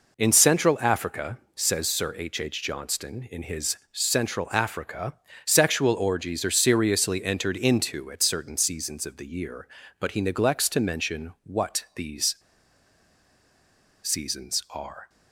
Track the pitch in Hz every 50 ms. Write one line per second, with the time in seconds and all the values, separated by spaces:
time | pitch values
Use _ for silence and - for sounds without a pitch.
0 | _ _ _ - 110 113 107 - - 147 160 170 - 170 147 - 117 120 110 -
1 | - 92 - - 73 80 117 - _ _ _ - - - 101 80 80 - - -
2 | 92 78 - 82 85 82 - - 78 76 - - - - 76 71 69 - - -
3 | - 71 87 123 127 120 - 85 76 82 87 78 76 - - - _ _ _ -
4 | - - - 127 117 - - 101 87 - - 110 113 113 - - 76 - - 71
5 | 90 127 - _ _ _ - - - - - - 156 151 - - 139 123 113 -
6 | 98 98 92 87 85 87 85 80 - 92 - - - 127 120 113 110 107 101 95
7 | - - 92 95 - 98 98 92 - 98 90 - 120 127 127 110 - - - 76
8 | 65 67 69 - - - - 82 76 71 76 - - - 87 80 78 - 76 73
9 | - 73 67 71 71 69 82 90 87 69 62 62 - _ - - - - _ _
10 | - - - 107 95 95 87 - 110 127 147 - - - - 139 113 92 82 82
11 | - - 85 78 80 85 - _ _ - 92 107 98 - _ - - _ _ -
12 | 85 78 73 73 - - - _ _ _ _ _ _ _ _ _ _ _ _ _
13 | _ _ _ _ _ _ _ _ _ _ _ _ _ _ _ _ _ _ _ _
14 | - - - 85 76 67 - 69 65 71 - - - _ - 76 71 71 - -
15 | - _ _ _ _ _